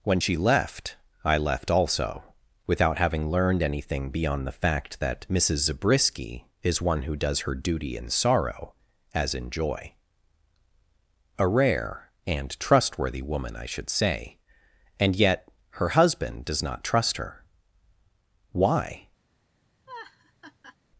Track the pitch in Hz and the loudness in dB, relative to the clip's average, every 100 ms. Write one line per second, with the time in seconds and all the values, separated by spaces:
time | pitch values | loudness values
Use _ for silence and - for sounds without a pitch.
0 | - 92 - 80 101 131 - - - - | 2 2 2 2 4 2 0 -10 -14 -16
1 | _ _ 78 76 73 65 - 87 85 - | _ _ 0 2 2 -2 2 2 2 -2
2 | 57 - - _ _ _ - 87 80 76 | -4 -6 -16 _ _ _ -2 2 2 2
3 | 85 80 78 90 92 92 78 71 - 71 | 0 0 0 2 2 2 0 -2 -4 -4
4 | 67 82 78 71 67 - 87 73 - - | -4 -2 -2 -2 -4 -2 0 0 -6 -6
5 | 67 62 - 90 - 76 76 69 101 135 | -6 -6 -2 0 2 2 0 0 2 4
6 | - - 58 62 _ _ 90 82 85 80 | 2 -2 -10 -12 _ _ -2 0 0 0
7 | 73 73 73 71 - 65 87 80 73 58 | -2 -2 -2 -2 -4 -4 -2 -2 -4 -8
8 | 60 - 120 123 64 - - _ _ _ | -4 0 2 2 0 -6 -14 _ _ _
9 | _ - 73 65 62 80 78 64 - _ | _ -4 -2 -4 -6 -2 -2 -2 -10 _
10 | _ _ _ _ _ _ _ _ _ _ | _ _ _ _ _ _ _ _ _ _
11 | _ _ _ - 95 113 135 71 53 50 | _ _ _ 0 2 4 2 2 -4 -10
12 | - _ - 76 69 - - 139 - - | -18 _ -4 -4 -4 -8 4 4 4 -2
13 | 65 65 67 76 60 55 58 - - - | -4 -4 -4 -4 -4 -10 -10 -8 -4 0
14 | 101 62 57 _ _ _ _ _ _ - | 0 0 -8 _ _ _ _ _ _ 0
15 | 98 92 98 90 - _ _ - 87 156 | 0 4 4 4 -4 _ _ -4 2 4
16 | 175 - 58 57 67 76 76 60 - 117 | 4 2 -6 -8 -6 -4 -4 -6 0 0
17 | - - - - _ _ _ _ _ _ | 0 -4 -8 -12 _ _ _ _ _ _
18 | _ _ _ _ _ 90 98 120 - - | _ _ _ _ _ 0 2 2 -2 -12
19 | _ _ _ _ _ _ _ _ - 480 | _ _ _ _ _ _ _ _ -16 -14
20 | 427 _ _ _ 311 _ 277 _ _ | -14 _ _ _ -20 _ -20 _ _